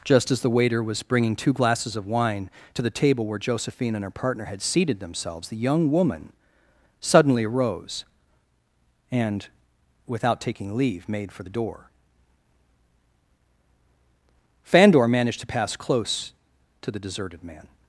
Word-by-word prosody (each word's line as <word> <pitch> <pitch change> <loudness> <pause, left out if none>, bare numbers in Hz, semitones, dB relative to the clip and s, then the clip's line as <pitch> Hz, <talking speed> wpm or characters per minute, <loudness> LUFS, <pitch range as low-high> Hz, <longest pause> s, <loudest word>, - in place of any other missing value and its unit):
Just 135 -1 +4
as 125 -4 +1
the 130 - +1
waiter 120 -1 +2
was 110 +1 -4
bringing 115 -3 +1
two 140 - +1
glasses 120 -2 +1
of 105 -3 -7
wine 110 -4 -1 0.2
to - - -3
the 115 - 0
table 135 -4 +1
where 105 0 -5
Josephine 115 +2 -3
and 105 - -5
her 95 - -9
partner 120 +1 -4
had 100 -1 -11
seated 140 - +1
themselves, 85 -2 -8
the 110 - -9
young 140 +6 +1
woman 180 +4 0 0.7
suddenly 140 -9 +6
arose, 120 +2 -3 1.1
and, 110 -5 -2 0.6
without - - -1
taking 100 +1 -7
leave, 125 -9 -2
made 105 -3 -6
for 100 - -14
the 95 - -15
door. 110 -1 -7 2.7
Fandor 175 - +8
managed 120 -1 +1
to - - -13
pass - - -2
close - - -2 0.5
to - - -6
the 105 - -9
deserted 95 -3 -9
man. 80 -2 -17
115 Hz, 145 wpm, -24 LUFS, 100-125 Hz, 2.7 s, Fandor